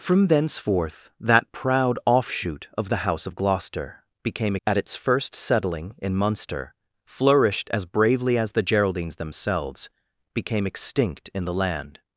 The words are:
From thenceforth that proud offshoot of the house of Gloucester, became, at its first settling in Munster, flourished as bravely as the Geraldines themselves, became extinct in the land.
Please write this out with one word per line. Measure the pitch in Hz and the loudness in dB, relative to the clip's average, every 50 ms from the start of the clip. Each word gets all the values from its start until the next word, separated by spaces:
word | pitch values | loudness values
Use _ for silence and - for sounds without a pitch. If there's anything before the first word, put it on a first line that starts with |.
From | - - 180 196 202 170 | 2 4 4 4 6 6
thenceforth | 165 147 156 151 - - - 107 98 90 82 80 - - - - _ _ | 4 4 4 0 -2 -2 0 0 2 2 0 -2 -6 -14 -20 -20 _ _
that | 110 117 113 113 - _ | 2 4 4 4 4 _
proud | - - - 131 131 131 131 123 120 - _ | -16 -4 0 0 2 2 2 2 0 0 _
offshoot | 120 120 127 123 - - - - 87 76 67 - - - | 4 4 4 2 0 -8 -6 -4 -6 -6 -8 -12 -10 -8
of | - 107 95 | -8 -4 -2
the | 117 95 - | -4 -2 0
house | 101 85 80 - | -2 -2 -2 -4
of | 95 85 | -6 -4
Gloucester, | - 98 98 95 95 - - - 87 71 65 - - _ _ _ _ | 0 2 2 2 0 -2 -6 -6 -8 -8 -8 -12 -20 _ _ _ _
became, | _ 117 - - 110 104 98 95 _ | _ -8 -4 -2 -2 -2 -2 0 _
at | 107 101 | 0 0
its | 101 - - - | 0 0 -2 -6
first | - - 135 127 135 - - - | -4 0 0 0 0 0 -4 -4
settling | - - - 131 110 - 92 85 78 82 95 - - | -4 0 0 0 0 0 -2 -4 -4 -6 -10 -10 -6
in | - 98 95 | -4 -2 0
Munster, | 95 101 104 107 - - - 87 69 65 - _ _ _ _ _ _ _ | 0 0 0 0 -2 -4 -6 -6 -8 -8 -10 _ _ _ _ _ _ _
flourished | - - - 131 135 143 143 123 104 98 - - - - | -20 -6 0 2 4 6 6 4 2 0 -2 -6 -4 -4
as | 107 92 | -4 -4
bravely | 87 - 104 110 110 127 123 123 127 123 | -2 0 2 4 4 4 2 0 0 0
as | 117 110 104 - | 0 0 0 -2
the | 113 95 | -2 0
Geraldines | - 110 104 104 98 90 90 85 82 78 | 2 2 2 2 2 0 -4 -6 -6 -8
themselves, | _ 85 78 76 - - 107 95 82 73 69 65 - - - _ _ _ _ _ _ _ _ _ | _ -8 -8 -6 -4 -2 -2 -2 -2 -2 -4 -6 -6 -6 -6 _ _ _ _ _ _ _ _ _
became | 120 104 - 113 104 98 | -6 -4 -2 -2 -2 -2
extinct | 95 - - - - - 143 123 92 71 - _ - _ | -2 -2 -4 -4 -2 0 0 0 0 -2 -8 _ -8 _
in | 98 90 | -4 -4
the | 87 87 | -2 -2
land. | 92 95 92 82 73 69 73 71 - _ _ _ | 0 0 0 -2 -4 -8 -12 -18 -20 _ _ _